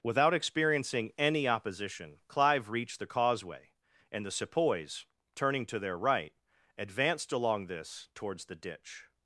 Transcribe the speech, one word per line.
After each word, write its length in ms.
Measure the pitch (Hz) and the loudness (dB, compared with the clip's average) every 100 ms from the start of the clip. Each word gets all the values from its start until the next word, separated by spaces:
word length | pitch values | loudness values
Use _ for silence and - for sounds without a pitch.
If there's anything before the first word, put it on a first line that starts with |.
Without 300 | 117 117 151 | 2 4 6
experiencing 760 | 170 - 156 156 147 131 127 110 - | 4 2 2 2 2 0 -2 -2 0
any 300 | 147 156 131 | 2 4 2
opposition 680 | 113 104 92 101 - 80 73 _ | 2 0 -6 -8 -8 -14 -16 _
Clive 420 | 143 143 143 104 | 4 6 4 0
reached 300 | 117 117 - | -4 -4 -8
the 60 | |
causeway, 680 | 101 123 120 113 92 67 71 _ _ _ _ | -4 2 2 2 -4 -14 -16 _ _ _ _
and 140 | 104 | -8
the 60 | 101 | -4
Sepoys, 760 | - 104 165 160 92 76 - - _ _ | -4 -2 0 2 0 -4 -12 -14 _ _
turning 300 | - 139 139 113 | -2 0 0 -4
to 100 | 113 | -4
their 200 | 98 87 | -4 0
right, 360 | 123 120 76 _ _ _ _ - | 2 2 -2 _ _ _ _ -10
advanced 540 | 101 98 147 156 - | -6 0 0 0 -2
along 360 | 131 117 107 90 | 0 2 0 -2
this 420 | 87 78 - - | -8 -10 -14 -16
towards 300 | - 104 90 | -10 -8 -8
the 100 | - | -10
ditch. 500 | 82 90 80 - - - _ | -12 -10 -12 -14 -18 -20 _